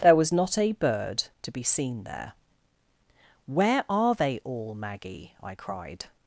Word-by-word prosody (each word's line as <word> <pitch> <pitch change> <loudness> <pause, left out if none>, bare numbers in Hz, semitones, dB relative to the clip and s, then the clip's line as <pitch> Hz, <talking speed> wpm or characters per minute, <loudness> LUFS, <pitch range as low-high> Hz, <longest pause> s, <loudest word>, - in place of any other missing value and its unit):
There 170 -2 +11
was 160 0 +3
not 180 +4 +2
a 210 0 +3
bird 110 - 0 0.2
to - - -7
be 125 - -8
seen 125 -4 +1
there. - - -10 1.1
"'Where 205 - +3
are 225 +4 +3
they 135 - 0
all, 110 -3 -8
Maggie?' 100 -3 -11
I - - -11
cried. - - -10
145 Hz, 155 wpm, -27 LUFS, -, 1.1 s, There